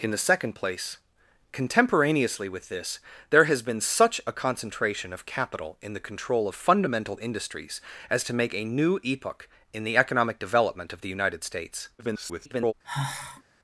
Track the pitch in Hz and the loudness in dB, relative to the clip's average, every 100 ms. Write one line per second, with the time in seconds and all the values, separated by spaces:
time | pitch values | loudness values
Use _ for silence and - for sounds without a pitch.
0 | 113 104 - 180 120 - 95 92 - - | 0 0 4 2 2 -4 -6 -6 -10 -12
1 | _ _ _ _ _ - 127 - 247 170 | _ _ _ _ _ -6 4 4 6 4
2 | 143 156 117 - 98 92 - 92 - - | 4 4 2 0 -6 -8 -8 -8 -6 -10
3 | - - - 147 156 135 117 110 - - | -14 -20 6 6 8 4 0 -2 -2 6
4 | 226 - - - 131 123 110 - 110 101 | 6 4 -6 -2 -2 -2 -8 -2 -2 -2
5 | 92 90 - - 127 - 78 - 104 101 | -8 -12 -8 -4 -4 -6 -10 -12 -10 -10
6 | - 101 - 120 101 - - 202 175 113 | -10 -10 0 0 0 0 4 6 4 0
7 | 104 98 113 104 - 80 78 - - - | -2 -6 -6 -6 -6 -10 -12 -14 -14 -18
8 | - 123 - 123 120 104 110 123 160 190 | -2 -2 0 0 0 -2 -2 2 2 2
9 | 127 135 - - - - _ 110 110 113 | -2 -4 -6 -10 -16 -20 _ -6 2 2
10 | 135 127 117 107 98 117 107 92 87 85 | 4 2 2 -2 2 2 2 -2 -12 -10
11 | 98 95 95 85 - 92 - - - - | -8 -2 -2 -2 -8 -8 -10 -12 -14 -8
12 | 117 107 - 85 - 123 113 - - 139 | -6 -6 -6 -10 -6 -2 -2 -2 -6 -4
13 | 135 - - - _ _ | -4 -6 -12 -18 _ _